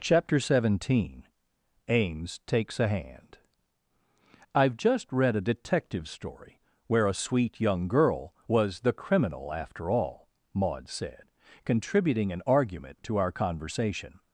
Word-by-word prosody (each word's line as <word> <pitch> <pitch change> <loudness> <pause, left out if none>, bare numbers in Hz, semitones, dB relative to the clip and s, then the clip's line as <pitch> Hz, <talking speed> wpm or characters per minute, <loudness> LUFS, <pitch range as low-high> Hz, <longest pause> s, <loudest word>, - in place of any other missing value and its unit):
CHAPTER 165 -3 +4
seventeen 115 - +1 0.6
AMES 90 -7 0
TAKES 115 -1 -1
A 120 - +4
HAND 75 -12 -6 1.2
"I've 135 -3 +5
just 230 - +2
read 130 -2 +3
a 105 - 0
detective 120 +3 -2
story, - - -13 0.3
where 115 -1 +4
a 100 - +2
sweet 120 +4 -1
young 95 -5 +1
girl - - +3
was 105 -5 +2
the 125 0 +2
criminal, 130 - 0
after - - -7
all," - - -1 0.2
Maud - - -2
said, - - -8 0.4
contributing 120 - +1
an 90 +1 -7
argument 90 - +1
to 110 -4 -2
our 90 -2 +1
conversation. 85 +4 -4
110 Hz, 125 wpm, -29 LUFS, 90-125 Hz, 1.2 s, I've